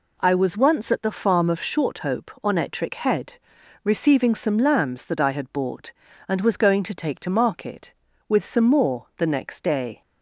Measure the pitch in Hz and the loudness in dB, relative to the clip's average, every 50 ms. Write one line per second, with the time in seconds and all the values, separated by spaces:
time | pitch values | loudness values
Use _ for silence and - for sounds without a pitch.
0 | _ _ _ _ - 180 185 185 190 185 - 208 254 294 330 233 226 - 226 - | _ _ _ _ 0 2 2 2 2 0 2 2 2 2 2 0 0 -2 -4 -2
1 | - 220 - - - 202 185 175 170 170 170 165 - - - 302 285 - - - | -2 -6 -6 -2 0 2 2 4 2 2 0 -2 -4 -4 -2 0 -2 -2 -4 -4
2 | - 143 131 - - - - - - 202 196 175 143 - - - 170 - - - | -4 -4 -4 -4 -6 -16 -20 -4 -2 -2 0 0 -2 -4 -4 -6 -6 -6 -8 -4
3 | - 269 196 135 123 - - _ _ _ _ _ - - - _ _ 202 214 - | -2 -2 -2 -2 -4 -10 -16 _ _ _ _ _ -20 -20 -20 _ _ -2 -2 2
4 | - 294 285 254 254 240 220 - - 220 208 214 247 294 302 220 151 131 127 123 | 4 4 4 6 4 2 0 0 0 -2 0 2 2 2 2 2 0 -2 -4 -8
5 | - - 165 156 147 139 135 143 135 - - 143 135 127 - - - - _ _ | -6 -6 -2 0 0 0 0 -4 -8 -6 -4 -4 -4 -4 -6 -10 -14 -20 _ _
6 | _ _ - - - - 190 185 190 226 202 - 226 202 196 202 185 - 185 - | _ _ -20 -20 -6 -4 -4 0 2 0 2 4 4 4 4 2 0 -4 -6 -6
7 | - 156 135 - - 180 185 214 247 226 175 - - 123 110 - - - _ _ | -6 -6 -6 -4 -4 -2 0 2 2 0 -2 -4 -12 -12 -12 -12 -18 -20 _ _
8 | _ _ _ _ _ _ 214 208 - - - 240 226 233 277 302 214 143 127 120 | _ _ _ _ _ _ 0 2 2 2 2 2 4 4 4 4 2 0 -2 -4
9 | - _ _ - 175 160 147 131 - - - - - 180 151 135 127 120 104 - | -8 _ _ -4 -2 -2 0 -2 -4 -8 -16 -6 -2 -2 -2 -2 -4 -6 -10 -14
10 | _ _ _ _ | _ _ _ _